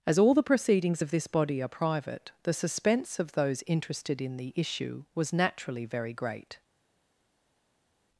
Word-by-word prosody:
As 160 Hz, +1 st, +4 dB
all 220 Hz, +7 st, +9 dB
the 300 Hz, -, +6 dB
proceedings 200 Hz, -, +3 dB
of 160 Hz, -, -2 dB
this 160 Hz, -3 st, 0 dB
body 150 Hz, -4 st, +1 dB
are 130 Hz, -, -3 dB
private, 155 Hz, 0 st, -3 dB
the 170 Hz, -, +1 dB
suspense 210 Hz, -, 0 dB
of 170 Hz, -6 st, -3 dB
those 140 Hz, -3 st, 0 dB
interested 155 Hz, -3 st, -2 dB
in 130 Hz, -1 st, -5 dB
the 130 Hz, 0 st, -9 dB
issue 65 Hz, -, -3 dB
was 160 Hz, -3 st, -1 dB
naturally 140 Hz, -9 st, 0 dB
very 115 Hz, 0 st, -5 dB
great. 115 Hz, -2 st, -8 dB
155 Hz, 155 wpm, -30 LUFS, 130-175 Hz, -, all